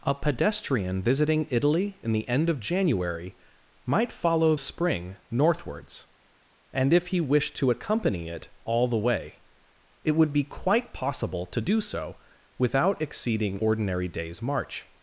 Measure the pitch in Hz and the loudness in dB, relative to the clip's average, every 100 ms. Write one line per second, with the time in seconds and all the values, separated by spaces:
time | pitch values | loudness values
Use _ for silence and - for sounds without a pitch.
0 | - 139 151 127 185 - - 127 92 95 | -2 0 -2 2 0 0 0 0 0 0
1 | 92 135 151 156 - 120 143 160 202 - | 2 2 2 2 0 2 2 2 -2 -4
2 | 113 110 110 127 165 143 101 180 190 98 | 0 0 0 0 0 -2 -2 0 2 2
3 | 87 85 90 - - _ _ _ - 151 | 0 -4 -8 -14 -20 _ _ _ -2 0
4 | 240 - 170 165 160 151 - - 170 95 | 0 -2 0 4 4 4 0 0 0 0
5 | 90 95 _ 120 156 160 82 73 - - | -4 -14 _ 2 2 2 -6 -12 -10 -12
6 | - _ _ _ _ _ _ 131 131 170 | -12 _ _ _ _ _ _ 0 4 4
7 | 170 180 139 147 - - 127 120 - 220 | 2 -2 2 2 0 0 0 0 0 0
8 | 175 90 82 85 - - - 117 123 117 | 0 -2 -6 -8 -12 -14 -2 0 2 2
9 | 113 98 76 - - _ _ _ _ _ | 0 0 -4 -16 -20 _ _ _ _ _
10 | 156 156 156 143 139 - 180 202 - - | 0 4 4 2 -2 -4 0 0 -2 -6
11 | - - 90 87 90 120 113 220 - 82 | -4 -2 -2 -4 -4 -2 0 0 0 -4
12 | 80 - _ _ _ - 123 135 170 202 | -6 -12 _ _ _ -2 0 2 0 0
13 | 147 - 123 110 104 95 110 110 101 90 | -2 -2 0 0 -2 0 0 2 0 -2
14 | 90 85 82 85 120 139 - - - _ | -2 -4 -6 -6 -4 -4 -4 -12 -14 _